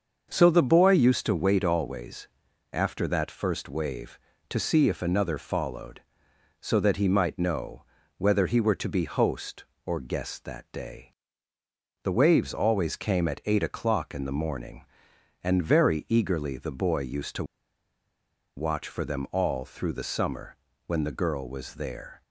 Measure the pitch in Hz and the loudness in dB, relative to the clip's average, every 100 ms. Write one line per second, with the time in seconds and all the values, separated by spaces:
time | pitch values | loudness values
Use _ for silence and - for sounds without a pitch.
0 | _ _ _ - 175 165 131 165 185 190 | _ _ _ 6 6 6 6 6 6 6
1 | 123 123 - 90 95 98 90 85 64 64 | 4 4 0 0 2 2 2 0 -2 -8
2 | 60 - - _ _ _ _ - 95 - | -10 -16 -20 _ _ _ _ -2 -2 -2
3 | 82 85 76 - 98 82 - 71 76 62 | -2 0 -2 -4 -4 -4 -6 -4 -4 -6
4 | 58 - _ _ _ 113 - 156 135 87 | -10 -18 _ _ _ -4 0 2 2 2
5 | 87 95 87 76 - 90 71 60 58 58 | 0 0 0 -4 -2 -4 -2 -6 -12 -16
6 | _ _ _ _ _ _ - 110 101 87 | _ _ _ _ _ _ -2 2 2 2
7 | 98 98 87 - 87 71 57 60 _ _ | 2 4 2 0 -2 -2 -6 -12 _ _
8 | _ _ 98 101 87 117 107 98 98 92 | _ _ 2 2 4 2 2 0 0 -2
9 | 78 - 107 65 - - - _ - 85 | -2 0 0 0 -10 -14 -20 _ -6 -6
10 | 65 76 - - - 58 - - 60 58 | -4 -6 -6 -12 -12 -12 -12 -10 -10 -12
11 | - _ _ _ _ _ _ _ _ _ | -18 _ _ _ _ _ _ _ _ _
12 | 98 92 156 156 69 - 104 104 82 - | -2 2 4 4 2 0 0 2 0 -2
13 | - 92 82 71 - 104 82 - 113 101 | 0 2 2 -2 0 0 0 -2 -2 -2
14 | 76 73 67 71 80 67 57 58 - _ | -4 -6 -4 -2 -2 -4 -8 -14 -20 _
15 | _ _ _ _ 90 92 82 151 135 78 | _ _ _ _ 0 0 4 4 4 0
16 | - 117 95 82 73 65 80 69 92 78 | 2 0 2 -2 -2 -4 -8 -2 -2 0
17 | 67 69 - - 78 _ _ _ _ _ | -2 -6 -6 -8 -8 _ _ _ _ _
18 | _ _ _ _ _ - 78 78 - - | _ _ _ _ _ -6 -4 -4 -4 -6
19 | 71 69 69 95 90 67 65 - 87 65 | -4 -4 -4 -2 0 -2 -6 -6 -4 -4
20 | - - 90 62 52 - _ _ - 82 | -6 -4 -4 -4 -12 -20 _ _ -4 -2
21 | 76 71 87 71 64 67 - - 71 58 | -2 -2 -2 -2 -6 -8 -10 -8 -8 -8
22 | - - _ | -14 -20 _